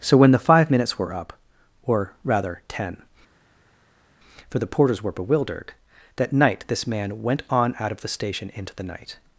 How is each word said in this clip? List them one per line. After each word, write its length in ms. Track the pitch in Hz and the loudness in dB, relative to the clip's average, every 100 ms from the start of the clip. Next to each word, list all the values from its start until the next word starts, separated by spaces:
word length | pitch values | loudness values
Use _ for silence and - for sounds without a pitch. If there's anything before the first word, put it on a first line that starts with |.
So 160 | - 135 | 6 8
when 140 | 135 | 8
the 80 | 123 | 6
five 300 | - 165 156 | 6 4 6
minutes 300 | 127 120 - | 2 0 -6
were 140 | 85 | -6
up 200 | 87 82 - _ _ _ _ | -6 -10 -18 _ _ _ _
or 300 | - 110 98 - | -2 -2 -2 -8
rather, 400 | - 107 95 85 - | -2 -2 -2 -10 -12
ten, 300 | - 95 87 _ _ _ _ _ _ _ _ _ _ _ _ - - - | -8 -8 -8 _ _ _ _ _ _ _ _ _ _ _ _ -20 -20 -6
for 100 | 127 | -4
the 80 | 110 | -2
porters 360 | - 139 101 | 2 2 2
were 80 | 104 | -4
bewildered 640 | 90 92 151 135 85 - - _ _ _ - | -6 -2 -2 -2 -8 -14 -20 _ _ _ -6
that 160 | 127 | -2
night 320 | 139 139 95 - | 2 2 0 -6
this 180 | 120 - | -6 -4
man 340 | 107 101 110 | -6 -6 -6
went 220 | 113 139 - | -4 -4 -2
on 260 | 127 120 - | 0 0 -2
out 120 | 107 | -8
of 100 | 104 | -6
the 80 | - | -10
station 420 | - 104 - 98 | -6 -6 -6 -10
into 180 | - 95 | -12 -14
the 80 | - | -12
night. 360 | 92 85 - - _ | -12 -12 -16 -20 _